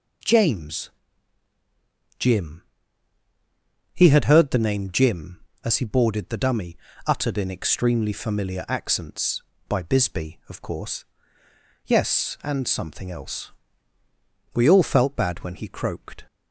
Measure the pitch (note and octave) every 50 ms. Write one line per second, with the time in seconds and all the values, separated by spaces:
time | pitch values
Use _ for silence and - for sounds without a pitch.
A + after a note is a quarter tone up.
0 | _ _ _ _ - - A3 A3+ G#3 E3 A2+ E2+ D2+ D2 - - - - _ _
1 | _ _ _ _ _ _ _ _ _ _ _ _ _ _ _ _ _ _ _ _
2 | _ _ _ _ - B2+ A#2 G#2 F2 D2 D#2 E2 _ _ _ _ _ _ _ _
3 | _ _ _ _ _ _ _ _ _ _ _ _ _ _ _ _ _ _ _ -
4 | F3+ D#3 C#3 D3 B2 G#2+ D3 E3 D#3+ C#3 - A#2+ A2 G#2+ G#2 G#2 G2 F#2 F2+ -
5 | C3 B2 G2 E2+ D2+ F2 F2+ - - _ _ _ - B2 - - B2 G#2 - B2+
6 | A#2+ A2+ G2+ G#2+ F2+ _ A#2 G2+ C3 C3 B2+ A2 F2+ F2 E2 - - - - -
7 | - D3+ D3 - - - F#2+ G#2 F#2+ F#2 F#2 - - - - - B2+ A#2+ A#2+ A#2
8 | A2 G#2+ G2+ - - A2+ G#2 G#2 G2+ F#2 F#2 F#2 - - B2+ B2 _ - - -
9 | E2+ D2 - - - - - - _ _ _ _ _ _ G#2+ F#2+ E2+ - C3 C3+
10 | B2+ - _ F#2 D#2+ D#2 - _ _ - F#2 - - - E2+ D#2 F2+ - - -
11 | - _ _ _ _ _ _ _ _ _ _ _ _ _ _ _ _ - A#3+ G3
12 | C#3+ - - - - - - _ - C#3+ C#3+ C#3 B2+ - - - F#2 D#2+ - -
13 | F#2 F#2 F2 D2+ C2+ - - - - - - _ _ _ _ _ _ _ _ _
14 | _ _ _ _ _ _ _ _ _ _ _ A2+ A#2+ C#3 F#3 G3+ E3 - - C3+
15 | B2 C#3 - - G#2 F2+ F2 - - F2+ F2 - - - - - - G#2+ F2 -
16 | _ - - - - _ _ _ _ _